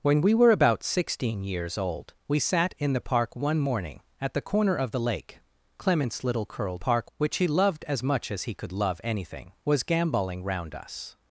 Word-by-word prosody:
When 145 +1 +5
we 200 +6 +5
were 240 +1 +8
about 220 - +5
sixteen 120 - -1
years 90 -2 -4
old, 95 -4 -5
we 145 +1 +2
sat 175 +4 +2
in 145 -2 +1
the 125 - -2
park 120 -3 +1
one 150 +2 0
morning, 110 - -2 0.2
at 135 0 -3
the 145 - -1
corner 200 +1 +2
of 135 -5 -1
the 125 - -2
lake; 115 -3 -4 0.4
Clement's 150 - 0
little 120 -4 -1
curled 90 -3 -5
park, 120 -2 +1
which 150 0 0
he 180 -2 +2
loved 185 +1 +2
as 145 -6 -2
much 135 -3 -1
as 100 -3 -3
he 115 -5 -5
could 105 - -9
love 95 -3 -1
anything, 105 -7 -5
was 145 -4 +3
gambolling 100 - 0
round 90 -5 -4
us. 80 - -10
125 Hz, 200 wpm, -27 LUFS, 100-150 Hz, 0.4 s, were